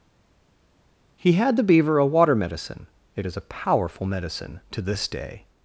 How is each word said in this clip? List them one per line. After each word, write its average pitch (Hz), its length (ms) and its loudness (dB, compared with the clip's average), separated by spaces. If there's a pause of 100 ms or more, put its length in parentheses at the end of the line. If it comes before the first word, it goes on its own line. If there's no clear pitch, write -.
(1200)
He 180 120 4
had 226 240 2
the 254 60 2
beaver 160 340 4
a 143 80 4
water 156 280 4
medicine! 85 540 -4 (300)
It 95 100 -6
is 90 100 -6
a 95 60 -8
powerful 98 640 -2
medicine 92 540 -8 (100)
to - 120 -8
this 98 260 -4
day!" 73 400 -10 (180)